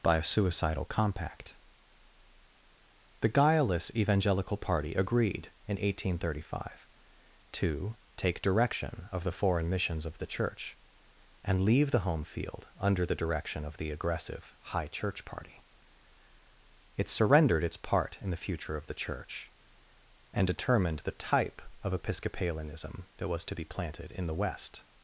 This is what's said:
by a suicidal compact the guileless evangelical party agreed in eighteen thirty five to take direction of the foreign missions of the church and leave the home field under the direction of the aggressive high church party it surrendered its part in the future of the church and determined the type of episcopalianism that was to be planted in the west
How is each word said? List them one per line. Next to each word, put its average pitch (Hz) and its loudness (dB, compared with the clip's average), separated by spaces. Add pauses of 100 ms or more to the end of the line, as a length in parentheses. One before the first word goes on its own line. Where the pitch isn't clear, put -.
by 82 6
a 80 2
suicidal 80 2
compact - -2 (1600)
the 120 2
guileless 139 4
evangelical 98 2
party 80 0
agreed 98 0 (180)
in 101 -2
eighteen 95 0
thirty 78 -4
five - -10 (640)
to 85 -2 (200)
take 90 0
direction 98 0
of 87 -4
the 87 0
foreign 85 2
missions 85 -2
of 80 -8
the - -6
church - -6 (680)
and 95 2
leave 123 4
the 104 2
home 80 0
field - -8 (120)
under 95 2
the 85 0
direction 78 -2
of 76 -8
the 78 -4
aggressive 80 -4
high 80 -4
church - -6
party - -14 (1300)
it - 0
surrendered 110 6
its 85 -2
part - 0
in 98 -4
the 85 -2
future 80 -6
of 71 -10
the - -8
church - -8 (800)
and 98 2
determined 87 2
the - -4
type - 0 (240)
of 95 0
episcopalianism 82 -4 (140)
that 92 -4
was 85 -2
to - -6
be 82 -6
planted - -6
in 87 -4
the 80 -2
west - -4 (200)